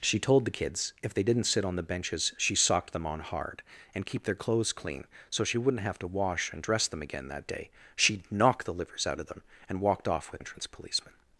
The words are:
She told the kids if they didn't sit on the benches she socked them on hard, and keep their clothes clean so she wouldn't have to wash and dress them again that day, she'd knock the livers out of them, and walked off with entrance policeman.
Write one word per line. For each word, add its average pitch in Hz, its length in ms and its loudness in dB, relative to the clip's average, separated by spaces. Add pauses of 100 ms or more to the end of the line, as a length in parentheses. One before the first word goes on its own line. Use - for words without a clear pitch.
She - 160 2
told 131 260 6
the 101 120 -4
kids - 360 -4 (100)
if 110 100 -6
they 101 80 2
didn't 117 300 4
sit 104 120 4
on 90 120 0
the 87 80 -2
benches 87 520 -2
she - 200 0
socked - 360 4
them 82 140 -4
on 78 140 -2
hard, - 420 -8 (320)
and 98 120 -4
keep - 180 -6
their 98 160 -2
clothes 113 340 2
clean 69 320 -8 (240)
so - 140 -2
she 117 160 0
wouldn't 120 240 2
have 98 160 -4
to 95 80 -8
wash 92 440 0
and 80 120 -10
dress 110 240 2
them 78 160 -6
again 69 240 -8
that 71 180 -8
day, - 240 -8 (260)
she'd - 360 2
knock 113 320 6
the 90 100 -6
livers - 320 -4
out 73 140 -2
of 80 80 -8
them, - 160 -12 (260)
and 95 100 -2
walked 98 280 2
off 82 240 -2
with - 100 -12
entrance - 280 -12
policeman. - 480 -8 (260)